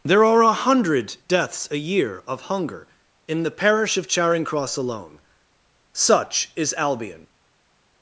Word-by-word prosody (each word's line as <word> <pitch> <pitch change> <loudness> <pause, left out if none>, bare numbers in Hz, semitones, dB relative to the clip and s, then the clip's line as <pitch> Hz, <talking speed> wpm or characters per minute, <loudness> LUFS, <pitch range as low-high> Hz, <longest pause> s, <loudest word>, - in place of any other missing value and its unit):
There 195 +9 +6
are 225 +1 +6
a 225 -1 +7
hundred 215 - +1
deaths 180 -2 -1
a - - -5
year 165 +7 -2
of 130 0 -8
hunger 190 -5 -6 0.4
in 160 +1 -3
the 155 - -3
parish 210 0 +2
of 185 - -4
Charing 170 -2 +1
Cross 140 -3 -4
alone. 110 - -8 0.7
Such - - +2
is 155 +1 -1
Albion. 135 -8 -4
165 Hz, 140 wpm, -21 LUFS, 140-195 Hz, 0.7 s, a